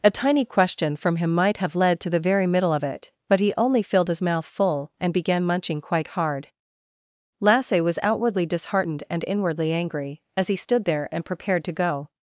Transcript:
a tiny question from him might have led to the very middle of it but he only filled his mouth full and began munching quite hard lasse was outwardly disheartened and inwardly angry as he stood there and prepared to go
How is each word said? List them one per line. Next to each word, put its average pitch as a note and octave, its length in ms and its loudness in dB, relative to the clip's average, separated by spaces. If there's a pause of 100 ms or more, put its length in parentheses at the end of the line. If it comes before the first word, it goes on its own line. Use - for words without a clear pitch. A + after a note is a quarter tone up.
a G#3 60 6
tiny C#4 360 2
question E3+ 500 0
from E3+ 220 -2
him E3 140 0
might F3+ 260 2
have F3+ 180 -4
led F3+ 240 2
to - 100 -4
the E3 100 2
very F#3 280 0
middle F3+ 260 2
of D3+ 100 0
it - 280 -8 (180)
but G3 100 4
he G#3 160 2
only B3 280 2
filled F3+ 240 2
his E3+ 140 -2
mouth E3+ 260 0
full D3+ 520 -2
and F3+ 140 -2
began F3+ 300 0
munching F3 360 -2
quite D#3+ 280 -2 (100)
hard D3 300 -2 (920)
lasse G#3 440 2
was E3+ 180 0
outwardly G#3 460 0
disheartened E3+ 640 -2
and E3+ 160 -4
inwardly E3 440 0
angry D#3 520 -4 (120)
as F#3+ 120 0
he G3+ 80 0
stood A#3 300 0
there D3+ 260 0
and E3 120 -4
prepared F3 420 -2
to F3 60 -4
go D#3 380 -2 (260)